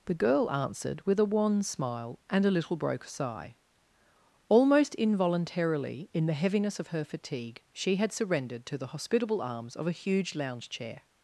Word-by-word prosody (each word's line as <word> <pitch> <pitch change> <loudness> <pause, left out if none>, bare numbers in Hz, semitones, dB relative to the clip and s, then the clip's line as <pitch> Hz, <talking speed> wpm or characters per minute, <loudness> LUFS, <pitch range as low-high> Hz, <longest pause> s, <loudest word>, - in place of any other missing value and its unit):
The 185 - -1
girl 145 -5 +3
answered 140 +4 -4
with 195 +2 +3
a - - +8
wan 210 -1 +2
smile 120 -8 -5
and 195 +1 +4
a - - +6
little 175 -1 0
broke 160 - -3
sigh. - - -7 0.9
Almost 280 +6 +7
involuntarily, 175 - 0
in 165 -2 +1
the 165 - +1
heaviness 195 +5 0
of 175 - -6
her 160 -3 -3
fatigue, 140 -7 -9
she 190 0 0
had 215 +1 +1
surrendered 130 - -2
to 145 - -6
the 135 - -8
hospitable 220 - -1
arms 120 -1 -7
of 150 - -6
a 175 - +1
huge 190 +2 -1
lounge 130 -6 -6
chair. - - -9
175 Hz, 170 wpm, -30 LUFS, 140-200 Hz, 0.9 s, a